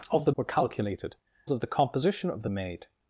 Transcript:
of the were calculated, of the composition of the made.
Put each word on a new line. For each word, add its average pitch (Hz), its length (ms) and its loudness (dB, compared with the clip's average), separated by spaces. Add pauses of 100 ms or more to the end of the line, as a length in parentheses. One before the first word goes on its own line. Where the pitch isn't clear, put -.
of 151 160 2
the 151 140 6
were 127 80 -2
calculated, - 680 -2 (340)
of 127 100 2
the 123 60 -2
composition 147 640 0
of 104 140 -6
the 110 60 -2
made. 92 360 -4 (240)